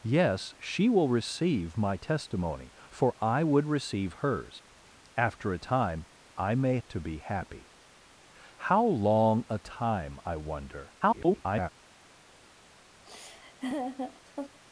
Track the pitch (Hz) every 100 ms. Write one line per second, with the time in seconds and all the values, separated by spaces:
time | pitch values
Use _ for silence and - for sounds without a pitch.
0 | 110 147 160 95 - - - - 220 214
1 | 143 120 - - 175 123 82 95 101 95
2 | - 156 - 98 85 67 64 - - -
3 | 127 - 110 127 160 143 151 147 - 104
4 | 95 - 143 98 60 - - - - -
5 | - - 117 - 104 90 - 131 104 80
6 | 78 - - - 95 123 131 127 - -
7 | 80 80 - 98 - - - - - -
8 | - - - - - - - 196 233 139
9 | 101 110 110 110 - 107 - - 117 104
10 | 73 69 - 80 76 73 69 71 69 -
11 | 196 233 165 208 - 208 170 - - -
12 | - - - - - - - - - -
13 | - - - - - - 254 285 254 262
14 | 262 - - - 285 - -